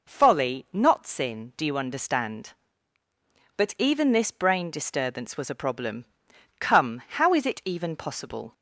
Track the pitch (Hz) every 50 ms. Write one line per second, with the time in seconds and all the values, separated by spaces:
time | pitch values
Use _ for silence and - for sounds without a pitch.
0 | _ - - - 285 262 196 147 131 123 127 135 - _ - 190 233 311 - -
1 | - - - - 139 123 113 110 113 123 _ - 160 151 139 139 131 127 120 135
2 | - - 139 127 117 110 110 110 104 - - _ _ _ _ _ _ _ _ _
3 | _ _ _ _ _ _ _ _ _ _ _ - 208 202 - - 220 277 302 285
4 | 311 277 233 226 226 - _ _ 180 185 185 185 175 170 156 151 - - - 143
5 | 131 127 120 123 123 120 - - 135 - 135 - - 135 123 123 123 113 107 120
6 | 123 _ _ _ _ _ _ - _ _ _ _ - - 233 180 139 120 113 123
7 | - _ - - 302 359 370 311 254 262 - - _ 190 180 170 175 165 160 -
8 | - 147 - - - 120 - 113 113 113 _ _